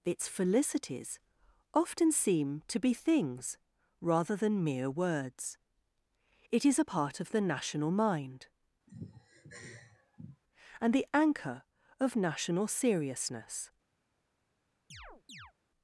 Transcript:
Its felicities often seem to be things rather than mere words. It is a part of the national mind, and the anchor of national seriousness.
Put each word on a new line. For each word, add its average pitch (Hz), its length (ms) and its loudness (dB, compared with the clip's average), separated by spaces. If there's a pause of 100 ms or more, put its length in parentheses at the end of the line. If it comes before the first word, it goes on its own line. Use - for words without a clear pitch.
Its - 220 -4
felicities - 920 -2 (540)
often 330 380 4
seem 151 560 2
to - 120 -4
be 254 140 2
things 175 640 0 (420)
rather 170 360 2
than 208 280 2
mere 135 260 0
words. 147 680 -4 (920)
It 240 140 2
is 277 120 6
a 320 80 4
part 147 380 -2
of 175 100 -6
the 220 100 2
national 151 500 0
mind, 160 560 0 (2250)
and 233 140 4
the 269 180 4
anchor 285 520 2 (340)
of 262 160 0
national 185 540 0
seriousness. 139 1040 -2 (2000)